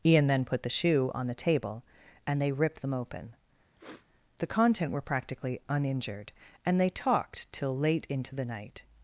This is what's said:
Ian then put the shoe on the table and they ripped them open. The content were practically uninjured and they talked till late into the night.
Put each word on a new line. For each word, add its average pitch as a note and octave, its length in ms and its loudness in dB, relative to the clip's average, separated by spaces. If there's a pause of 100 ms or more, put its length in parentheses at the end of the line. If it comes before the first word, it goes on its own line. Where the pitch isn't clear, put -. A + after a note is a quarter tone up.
Ian D#3+ 220 8
then C3+ 180 2
put - 180 -2
the B2 60 -2
shoe C#3 440 2
on B2+ 140 -4
the B2 60 -4
table B2 500 0 (440)
and C#3+ 140 0
they C#3+ 100 2
ripped D3+ 320 -2
them C#3 120 -4
open. A#2+ 420 -8 (1040)
The E3 80 -4
content A3 460 2
were C#3+ 80 -4
practically C3 680 -6
uninjured C3 640 -2 (320)
and F3+ 160 2
they F#3 80 4
talked - 640 -2
till C3+ 240 -2
late D#3 320 0
into C3+ 260 -2
the C3+ 100 -4
night. A2 400 -10 (180)